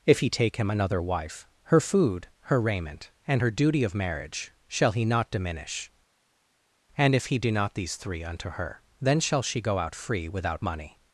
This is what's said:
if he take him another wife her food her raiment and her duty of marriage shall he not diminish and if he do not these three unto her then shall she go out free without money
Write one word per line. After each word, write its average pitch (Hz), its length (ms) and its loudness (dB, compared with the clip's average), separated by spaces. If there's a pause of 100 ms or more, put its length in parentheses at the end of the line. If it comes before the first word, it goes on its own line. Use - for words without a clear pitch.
if - 140 8
he 135 100 0
take 113 260 0
him 104 140 0
another 98 320 0
wife 85 460 -4 (180)
her 165 140 6
food 135 480 2 (140)
her 135 180 2
raiment 92 520 -2 (160)
and 135 140 2
her 117 120 2
duty 147 320 2
of 98 120 0
marriage 82 580 -6 (140)
shall 123 260 2
he 117 120 0
not 117 260 0
diminish 87 600 -6 (1040)
and 139 180 4
if 123 120 2
he 131 120 0
do 117 120 0
not 104 240 0
these 90 220 -4
three 85 260 -8
unto 85 280 -8
her - 320 -8 (200)
then 139 180 4
shall 143 220 0
she 117 200 -4
go 101 180 0
out 80 160 -4
free 87 320 -4
without 87 360 -4
money 78 380 -6 (140)